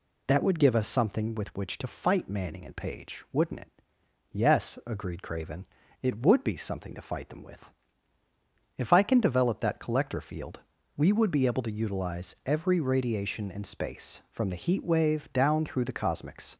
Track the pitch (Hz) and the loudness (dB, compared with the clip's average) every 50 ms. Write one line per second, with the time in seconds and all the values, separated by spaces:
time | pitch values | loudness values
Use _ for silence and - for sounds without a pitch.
0 | _ _ _ _ _ - 139 143 - 202 180 156 147 131 113 113 104 - - 131 | _ _ _ _ _ 2 2 4 4 2 4 6 4 6 6 4 2 2 2 2
1 | 113 104 - 113 107 113 110 110 98 - _ 98 98 - - - - - - - | 2 2 0 -2 -2 -2 -2 -4 -6 -4 _ -6 -4 -4 -4 -6 -6 -8 -8 -2
2 | - 180 202 190 - - 190 101 92 175 - - - - - - - 85 65 - | 0 2 2 2 0 -2 -4 -2 -2 -4 -6 -8 -12 -10 -10 -6 -6 -6 -6 -6
3 | - - - - - _ - 139 165 - - - - _ _ _ _ _ _ _ | -10 -12 -12 -12 -12 _ 0 0 0 0 -2 -10 -10 _ _ _ _ _ _ _
4 | _ _ _ _ _ _ - 101 110 139 156 127 - - - - - 123 113 98 | _ _ _ _ _ _ -2 2 4 4 4 4 2 0 -2 -2 -6 -8 -8 -6
5 | - 90 87 85 - - 85 82 80 80 78 87 98 _ _ _ _ _ - _ | -4 -6 -6 -6 -8 -6 -6 -6 -6 -6 -8 -10 -12 _ _ _ _ _ -16 _
6 | - 127 110 107 120 160 247 262 - 120 87 - - - - - - - - - | -2 -2 -2 2 4 4 4 4 2 -2 -2 -2 -4 -6 -6 -8 -8 -12 -12 -12
7 | - - - - - _ - - - - - - - - _ _ _ _ _ _ | -8 -8 -8 -8 -8 _ -14 -14 -14 -16 -18 -18 -20 -20 _ _ _ _ _ _
8 | _ _ _ _ _ _ _ _ _ _ _ _ _ _ _ - 120 - 175 185 | _ _ _ _ _ _ _ _ _ _ _ _ _ _ _ -6 2 6 6 6
9 | 202 - 262 247 214 139 117 127 127 123 107 - - 107 - - - - 117 131 | 6 6 4 4 4 4 4 4 2 2 0 0 -2 -2 -2 -4 -6 -2 0 0
10 | 143 - - 160 - - 87 85 - 76 - - _ _ _ _ _ _ _ - | 0 0 -4 -8 -6 -8 -10 -8 -8 -10 -12 -16 _ _ _ _ _ _ _ 2
11 | 147 185 208 214 226 190 156 143 127 123 120 131 113 117 104 104 113 104 98 95 | 4 4 4 4 2 2 2 2 2 2 2 0 -2 -2 -2 -2 -2 -2 0 -2
12 | 92 90 87 85 95 - - _ _ 127 147 156 - 185 185 180 143 127 131 135 | -2 -2 -4 -4 -6 -6 -8 _ _ -2 -2 0 2 2 2 2 2 2 2 2
13 | 127 120 110 101 101 - - - 104 98 - 101 98 - - _ - 64 64 - | 2 0 0 0 -2 -4 -4 -4 -6 -4 -4 -6 -6 -6 -4 _ -6 -6 -4 -6
14 | - - - - _ _ _ - 110 98 90 90 - 170 185 190 - 170 165 160 | -6 -6 -6 -6 _ _ _ -2 -2 -2 -2 -2 0 0 0 0 0 0 2 2
15 | 160 151 156 151 - - _ 123 131 147 156 156 156 - - 131 120 - 120 - | 4 2 0 -2 -4 -4 _ 2 2 4 2 0 0 -2 -2 -2 -2 -2 -4 -2
16 | 110 92 80 - - - - - - - - | -2 -2 -2 -2 -6 -12 -12 -12 -12 -10 -10